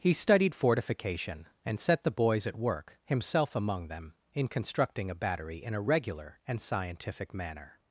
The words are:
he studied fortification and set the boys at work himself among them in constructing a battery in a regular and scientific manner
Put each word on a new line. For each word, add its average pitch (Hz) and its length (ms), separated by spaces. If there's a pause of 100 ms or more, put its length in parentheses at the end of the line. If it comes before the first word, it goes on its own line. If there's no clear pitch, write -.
he 180 120
studied 196 420
fortification 95 880 (180)
and 110 160
set - 240
the 156 60
boys 113 380
at - 80
work 110 500
himself 143 500
among 101 320
them 80 280 (180)
in 139 140
constructing 110 640
a 90 40
battery 82 480
in 110 120
a 104 40
regular 101 680
and 120 120
scientific 95 760
manner 78 420 (140)